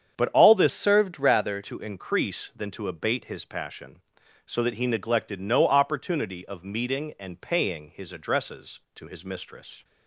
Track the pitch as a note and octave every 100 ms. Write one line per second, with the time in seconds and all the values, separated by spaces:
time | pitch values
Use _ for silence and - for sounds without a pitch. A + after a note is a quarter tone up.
0 | _ - A#2+ B2+ F#3 G3+ D3+ - G3+ G#3
1 | G3 F3 C3+ A2+ G#2 G2+ - A#2+ G#2+ G2
2 | - G3 A2+ - - - G#2 - G2+ E2
3 | A2 B2 - F#2 - F2+ D2+ - C#2 -
4 | _ _ _ _ _ - A#2+ A2 B2 A2+
5 | A2 A#2 - F#2+ G2 B2+ E3 C#3 C#3+ C#3+
6 | - E3 G#2+ F2+ F2+ F#2+ F#2 G#2+ B2 C3+
7 | D#3 - G2 E2+ - E3+ A2+ D#2+ D2+ -
8 | F2+ E2+ D#2 C3+ - C#2 D2+ - _ -
9 | E2 E2 F#2 F#2 - - - - _ _